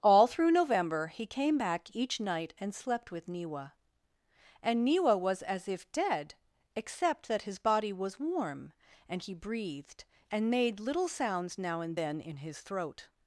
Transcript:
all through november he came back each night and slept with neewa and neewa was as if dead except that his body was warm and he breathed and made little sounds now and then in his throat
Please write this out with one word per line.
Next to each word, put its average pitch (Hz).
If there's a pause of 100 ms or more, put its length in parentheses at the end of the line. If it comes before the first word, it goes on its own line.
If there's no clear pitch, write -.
all 208
through 330
november 185
he 226
came 294
back 175
each 247
night 170
and 196
slept 233
with 165
neewa 160 (880)
and 233
neewa 285
was 185
as 190
if 190
dead 240 (400)
except -
that 214
his 190
body 214
was 190
warm 170 (340)
and 180
he 196
breathed 180 (260)
and 214
made 240
little 294
sounds 185
now 170
and 165
then 160
in 151
his 147
throat 180 (180)